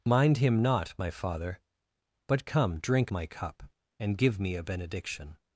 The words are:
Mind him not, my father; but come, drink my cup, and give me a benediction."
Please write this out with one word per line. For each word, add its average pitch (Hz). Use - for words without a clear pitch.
Mind 139
him 117
not, 120
my 87
father; 87
but 135
come, 101
drink 127
my 85
cup, -
and 101
give 120
me 92
a 87
benediction." 85